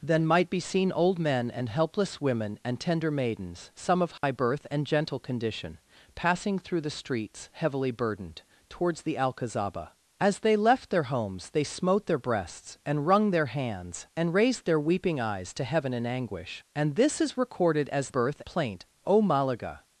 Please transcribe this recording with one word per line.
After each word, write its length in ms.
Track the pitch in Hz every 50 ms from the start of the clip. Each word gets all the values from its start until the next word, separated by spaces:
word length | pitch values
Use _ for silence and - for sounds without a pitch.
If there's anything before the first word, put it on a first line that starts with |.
| -
"Then 220 | 139 160 160 160
might 240 | 160 160 180 180 -
be 100 | - 180
seen 320 | - - - 190 190 185
old 280 | - - 170 180 196 170
men 320 | 165 151 135 123 120 120
and 180 | - 123 127 117
helpless 500 | 104 156 160 160 - 208 196 - - -
women 380 | 143 135 123 113 107 104 104 - -
and 140 | 123 123 120
tender 320 | - 180 165 165 160 160
maidens, 580 | 147 143 131 117 110 98 95 87 85 - - - _
some 260 | - - - 180 180
of 120 | 175 165 -
high 180 | - - 139
birth 340 | 131 - 131 117 131 147 - -
and 160 | 143 147 147
gentle 320 | - 156 151 160 - 147 131
condition, 580 | - - 127 117 113 110 101 - - 82 80 - _ _ - - - - _
passing 420 | - - 170 180 180 - 208 196
through 240 | 185 - - 180 170
the 80 | 147 151
streets, 600 | - - - - 135 113 107 - - - - -
heavily 400 | _ - 165 151 135 135 135 131
burdened, 500 | 120 110 123 110 104 92 95 82 80 - _ _ _ _ _
towards 360 | _ - - 175 175 165 - -
the 120 | 160 143
Alcazaba. 760 | 110 135 131 123 - 131 113 - 117 101 98 - 90 80 - _ _ _ _ _ _
As 200 | 175 208 190 -
they 160 | - 220 214
left 340 | 208 208 226 254 262 - _
their 220 | 214 175 147 117
homes 400 | 143 123 110 98 95 90 - -
they 120 | - 156 143
smote 440 | - - - - 185 190 208 -
their 100 | - 170
breasts, 600 | 131 - 127 117 101 87 85 - - - - - _ _
and 220 | 147 147 151 143
wrung 240 | 165 190 208 214 208
their 160 | 180 165 151
hands, 640 | 120 107 147 131 120 104 90 90 87 87 - - _ _
and 160 | 165 170 170 165
raised 320 | 196 220 262 240 - _
their 140 | 180 165 156
weeping 400 | 147 156 180 185 - 190 160 135
eyes 340 | 117 113 104 95 92 - -
to 100 | - 139
heaven 300 | 117 151 165 139 131 127
in 140 | 120 117
anguish; 560 | 120 123 127 127 104 101 85 80 - - - - _ _
and 220 | 147 151 156 139
this 260 | 175 254 302 - -
is 160 | 330 269 -
recorded 500 | 247 247 - - - 180 170 156 151 143 -
as 200 | - 143 135
birth 340 | - - 135 117 131 147 -
plaint: 460 | - - - 185 151 113 95 - - _ _ _ _
O 160 | 160 190 220
Malaga! 640 | 214 185 151 139 139 131 127 104 101 85 78 - _ _ _ _